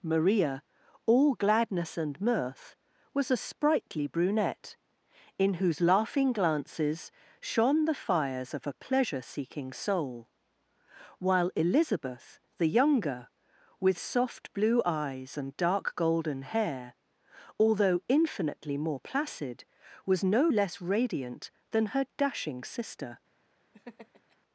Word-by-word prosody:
Maria, 160 -3 +2 0.4
all 260 +4 +6
gladness 205 -6 +1
and 155 -1 -3
mirth, 210 - -2 0.4
was 280 -2 0
a 255 - +5
sprightly 245 - 0
brunette, 190 +7 -1 0.6
in 195 -1 +3
whose 175 -3 0
laughing 220 - +4
glances 155 - -1 0.3
shone 290 - +3
the 315 0 +2
fires 140 - -2
of 145 - -6
a 145 - -4
pleasure 255 - 0
seeking 130 0 -8
soul; 135 - -3 0.9
while 185 -1 +2
Elizabeth, 170 - 0 0.2
the 165 - +2
younger, 190 - +2 0.5
with 190 -2 +4
soft 245 +7 -2
blue 225 +4 +3
eyes 140 -6 -3
and 135 0 -7
dark 180 +3 0
golden 165 -5 0
hair, 135 - -3 0.6
although 205 -5 +4
infinitely 155 - 0
more 150 -2 -3
placid, 265 - -5 0.4
was 190 -1 +2
no 225 - +4
less 205 - +1
radiant 180 - -2 0.2
than 220 -1 +2
her 270 +4 0
dashing 155 - -2
sister. 235 - -8
180 Hz, 110 wpm, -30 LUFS, 145-225 Hz, 0.9 s, all